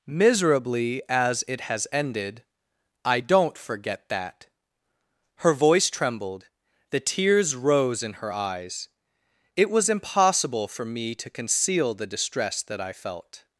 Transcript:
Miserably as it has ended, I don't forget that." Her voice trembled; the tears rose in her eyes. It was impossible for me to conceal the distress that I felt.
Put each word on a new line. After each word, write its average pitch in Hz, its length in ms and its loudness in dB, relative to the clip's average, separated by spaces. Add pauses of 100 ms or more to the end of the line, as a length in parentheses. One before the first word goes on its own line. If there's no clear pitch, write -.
Miserably 139 1000 2
as 123 400 2
it 127 140 -6
has 110 300 -4
ended, 113 520 -4 (600)
I 123 140 2
don't 160 400 2
forget 104 520 -8
that." 92 380 -6 (880)
Her 165 160 4
voice 156 360 4
trembled; 101 580 -6 (440)
the 139 80 0
tears 190 560 2
rose 127 460 2
in 107 120 -8
her 104 180 -10
eyes. 92 560 -6 (680)
It 196 140 4
was 214 200 2
impossible 185 760 2
for - 180 -8
me 117 300 -6
to - 140 -14
conceal 123 680 0
the 104 100 -6
distress 101 560 -4
that 101 180 -8
I 95 120 -8
felt. - 560 -12 (140)